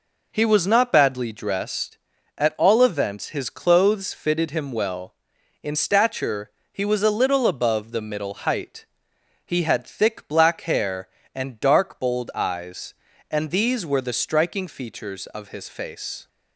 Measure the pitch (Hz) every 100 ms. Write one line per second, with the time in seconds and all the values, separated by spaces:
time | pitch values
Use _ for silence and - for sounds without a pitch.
0 | _ _ _ - 220 208 170 226 247 156
1 | 139 127 120 107 104 95 110 - - _
2 | _ _ _ - 151 - 180 220 247 147
3 | 110 101 - - 127 - - 175 196 214
4 | 190 - 151 156 160 156 143 113 98 90
5 | 92 _ _ _ _ _ 147 151 - 202
6 | 220 - 127 104 104 _ _ - 202 208
7 | 214 208 254 277 233 131 117 110 110 113
8 | 107 104 101 101 - 117 - - _ _
9 | _ _ _ _ _ 175 156 127 - -
10 | 220 - _ 160 160 170 - 135 101 95
11 | 95 _ _ 135 131 113 139 156 185 -
12 | 127 123 117 107 95 87 90 - - _
13 | _ _ _ 151 156 175 233 254 170 139
14 | 123 - - 156 170 202 185 - 120 -
15 | 104 95 - 107 104 104 - - 87 80
16 | - - - _ _